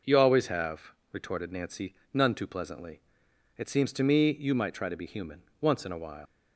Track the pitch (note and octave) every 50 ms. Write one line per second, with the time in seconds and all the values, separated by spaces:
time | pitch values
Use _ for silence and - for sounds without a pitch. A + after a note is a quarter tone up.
0 | _ C3 C#3 C3+ C3+ C3 C3 C3 A2+ - F#2 E2+ E2 D#2+ D#2+ - - - _ _
1 | _ _ - G2 - - G2 E2+ F2 E2+ F#2 F#2 F2+ - - - G2+ F2+ _ _
2 | _ _ - C3+ C3+ B2 G#2+ - G2+ F2+ - F#2 E2+ - E2+ - E2+ E2 D#2 _
3 | _ _ _ _ _ _ _ _ _ _ _ - A#2 - - C#3 C#3 B2 - -
4 | C3+ C#3 D3 D3+ D3+ D3+ C#3+ - D3 C#3 C#3 B2 G#2+ F2+ - - G2+ F2+ F2 E2
5 | F2 - - A2 F#2 D#2 D2 E2+ _ _ _ _ D3 D3+ C#3 - - G2 F2+ E2
6 | E2 D#2 D2 D2+ D2+ _ _ _ _ _ _